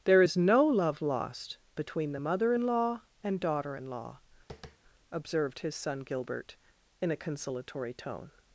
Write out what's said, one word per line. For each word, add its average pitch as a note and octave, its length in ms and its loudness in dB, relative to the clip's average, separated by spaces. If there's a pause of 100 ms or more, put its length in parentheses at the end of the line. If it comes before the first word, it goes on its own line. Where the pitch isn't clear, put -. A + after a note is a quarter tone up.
"There F#3+ 200 10
is F3+ 160 6
no G#3 280 6
love F3+ 360 2
lost C3 580 -4 (160)
between D3+ 380 -4
the C#3 80 -6
mother F#3+ 360 0
in A#3+ 140 0
law A#3 360 0 (200)
and G3 160 0
daughter D3 380 -2
in C3 80 -10
law," B2 340 -10 (920)
observed D#3 500 -4
his D#3 140 -4
son C#3 260 -6
Gilbert B2+ 580 -6 (420)
in F3 100 0
a D#3 60 0
consolatory C3 800 -6
tone. A#2+ 380 -10 (240)